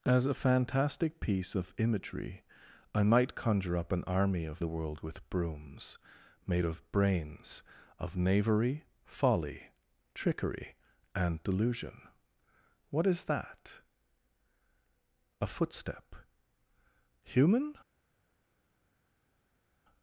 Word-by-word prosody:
As 125 0 +6
a 140 - +2
fantastic 135 +6 +2
piece 95 -3 0
of 90 -1 -3
imagery 110 -3 -2 0.5
I 105 - +5
might 120 +4 +5
conjure 95 -6 +1
up 85 0 -4
an 90 -2 +1
army 95 -2 +1
of 80 +2 -6
the 85 - 0
world 80 -2 -5
with 80 +3 -10
brooms 75 -6 -4 0.5
made 90 -1 +2
of 80 0 -4
brains 95 -7 +1 0.4
of 90 +2 -6
knavery, 105 +9 +3 0.2
folly, - - 0 0.4
trickery, - - -2 0.4
and 85 -4 -1
delusion. 110 +5 -1 0.8
What 165 +6 +2
is 180 -1 +3
that? - - -5 1.6
A - - +1
footstep! - - -4 1.1
Human? 235 - +4
95 Hz, 95 wpm, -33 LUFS, 85-125 Hz, 1.6 s, As